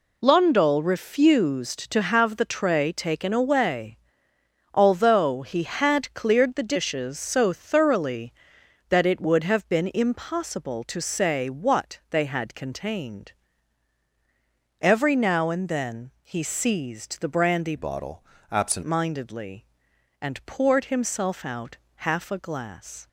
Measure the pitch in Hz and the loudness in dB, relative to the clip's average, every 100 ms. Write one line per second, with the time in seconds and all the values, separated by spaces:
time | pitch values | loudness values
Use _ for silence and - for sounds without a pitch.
0 | _ _ 240 330 359 220 156 147 165 180 | _ _ 4 6 6 4 4 2 0 -4
1 | - - 302 285 160 131 120 - - 220 | -4 4 6 6 2 -2 -6 -10 -4 -2
2 | 180 226 226 214 233 - 185 160 147 - | 2 2 2 0 -6 -2 0 2 0 -2
3 | 170 156 185 226 254 277 208 123 110 - | -4 -4 -2 -2 2 2 2 -2 -10 -18
4 | _ _ _ _ _ _ _ - 196 180 | _ _ _ _ _ _ _ 6 6 6
5 | 233 220 151 127 135 175 160 - 285 285 | 4 4 2 -2 -4 -6 -4 0 2 2
6 | - - 220 233 262 254 220 190 - 135 | -2 -6 2 4 4 0 -4 -2 -2 -6
7 | 127 147 - 262 214 165 - 302 311 226 | -6 -8 -4 2 2 0 0 4 4 2
8 | 143 120 117 _ _ - _ _ _ 180 | -2 -6 -10 _ _ -20 _ _ _ 2
9 | 180 185 170 165 165 220 _ 165 180 214 | 4 0 2 2 2 -2 _ -2 0 0
10 | 233 233 - 339 320 185 143 117 120 175 | -2 -2 -6 -6 -6 -10 -8 -8 -8 -8
11 | - - 180 143 131 135 220 214 - - | -6 0 0 0 -4 -4 0 0 -2 -20
12 | _ 156 143 135 113 - 135 120 208 214 | _ -2 -2 -4 -6 -8 -12 -8 -8 -8
13 | 127 101 - _ _ _ _ _ _ _ | -8 -14 -18 _ _ _ _ _ _ _
14 | _ _ _ _ _ _ _ _ 170 220 | _ _ _ _ _ _ _ _ 4 4
15 | 294 277 214 170 165 170 185 156 127 113 | 4 2 2 2 0 -2 -4 -4 -4 -8
16 | 123 _ _ 175 151 - 240 196 127 110 | -14 _ _ -6 -6 -2 0 0 -4 -10
17 | - - 160 170 175 175 165 151 73 69 | -14 -8 -2 2 2 2 -2 -6 -6 -6
18 | 67 - _ _ _ 104 101 - 151 165 | -8 -12 _ _ _ -2 0 -4 -2 -2
19 | 165 143 117 113 101 95 _ _ _ _ | -2 -6 -8 -10 -12 -14 _ _ _ _
20 | _ _ 143 131 - - 269 262 - 254 | _ _ -10 -10 -12 0 2 2 0 -4
21 | 233 - 185 180 147 120 120 - _ _ | -2 -2 -4 -4 -8 -8 -10 -16 _ _
22 | 165 170 - 190 - 147 113 85 - - | -4 -4 -4 -10 -6 -8 -8 -14 -18 -20
23 | - | -18